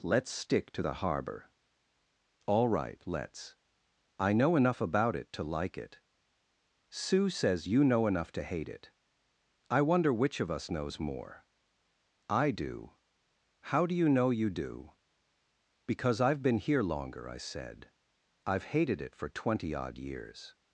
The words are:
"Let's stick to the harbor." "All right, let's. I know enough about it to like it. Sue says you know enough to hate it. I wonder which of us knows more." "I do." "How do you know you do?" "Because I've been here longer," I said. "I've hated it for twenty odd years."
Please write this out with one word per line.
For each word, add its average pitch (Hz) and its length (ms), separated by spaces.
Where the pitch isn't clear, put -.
"Let's 101 280
stick - 400
to - 100
the 78 160
harbor." 71 560
"All 113 220
right, 73 360
let's. - 520
I 98 160
know 135 220
enough 127 260
about 104 360
it - 160
to - 100
like 80 340
it. - 220
Sue 190 400
says 90 380
you 120 160
know 117 240
enough 87 260
to 80 100
hate 78 260
it. - 220
I 135 120
wonder 156 320
which 120 260
of 87 120
us 76 200
knows 73 300
more." 65 440
"I 131 240
do." 64 420
"How 160 140
do 175 80
you 170 140
know 127 200
you 110 220
do?" 69 400
"Because 120 340
I've 135 220
been 120 160
here 139 240
longer," 65 440
I 62 120
said. 60 500
"I've 98 300
hated 135 260
it 65 140
for 76 160
twenty 104 420
odd 65 240
years." 64 600